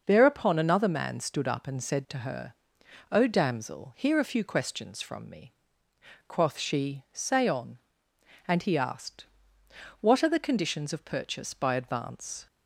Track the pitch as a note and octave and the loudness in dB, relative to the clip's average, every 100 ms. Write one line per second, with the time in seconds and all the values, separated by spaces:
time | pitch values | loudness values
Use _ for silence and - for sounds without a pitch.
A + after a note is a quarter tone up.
0 | - G#3 C#4 C#4+ G#3 D#3+ D#3+ F#3 G#3 D3+ | 6 8 8 6 0 2 4 4 2 0
1 | C3 A#2+ - D3+ C3 A#2 - C3 - C#3+ | -4 -6 -4 -2 -2 -4 -4 -8 -2 -4
2 | C3 C#3 B2 B2+ B2 _ _ _ - - | -4 -10 -8 -8 -12 _ _ _ -20 -20
3 | - G3+ B3+ G#3 C#3 A#2 - D2 C3 - | 0 2 4 4 2 0 -8 -14 -14 -4
4 | C4+ D#4 C4+ A#3 G3+ C#3+ - - G#2 G2 | 2 2 2 -2 0 -2 -2 -10 -12 -12
5 | - G#2+ A2 - B2 _ _ _ _ _ | -12 -12 -12 -16 -20 _ _ _ _ _
6 | - - _ - D#3 - - D3 C#3 C#3 | -20 -20 _ 0 0 0 -4 -2 -2 -6
7 | _ - - C4 A#3+ C3+ A#2+ A#2+ _ _ | _ -10 0 2 2 -2 -6 -18 _ _
8 | _ _ _ - - F3 G3+ D#3 B2+ C3+ | _ _ _ -14 0 0 2 0 0 -6
9 | - - - _ _ _ _ - - - | -14 -18 -20 _ _ _ _ -20 -20 0
10 | G#3+ B3+ D#4+ D#4+ - A#3+ E3 - D3 D#3+ | 4 6 4 2 0 -2 -2 -4 -6 -8
11 | - C#3 - - - - C3+ B2+ B2 B2 | -6 -6 -6 -10 -10 -2 0 0 -2 -6
12 | A#2 A#2+ - - - _ | -6 -12 -14 -14 -16 _